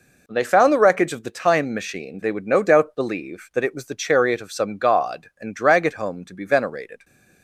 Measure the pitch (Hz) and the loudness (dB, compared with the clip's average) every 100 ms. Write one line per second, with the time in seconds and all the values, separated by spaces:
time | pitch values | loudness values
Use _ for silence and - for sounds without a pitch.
0 | _ _ _ 117 123 185 262 285 202 180 | _ _ _ -4 2 4 6 6 4 4
1 | 175 127 120 - 180 165 139 110 - 90 | -2 -2 -12 -2 0 0 0 -6 -8 -12
2 | 67 92 110 104 98 160 208 156 151 - | -12 -6 -6 -6 0 0 4 4 4 -4
3 | 123 101 67 85 - 123 131 147 127 131 | -4 -6 -8 -16 -6 -4 -4 -6 -12 -10
4 | - 139 123 117 104 - 104 101 123 104 | 0 2 2 -2 -6 -6 -6 0 2 2
5 | 62 62 - _ 110 101 127 175 165 - | 0 -10 -16 _ -14 -2 2 2 0 -4
6 | 104 90 90 95 101 135 104 73 65 - | -8 -8 -14 -14 0 0 0 -8 -14 -18
7 | _ _ _ _ | _ _ _ _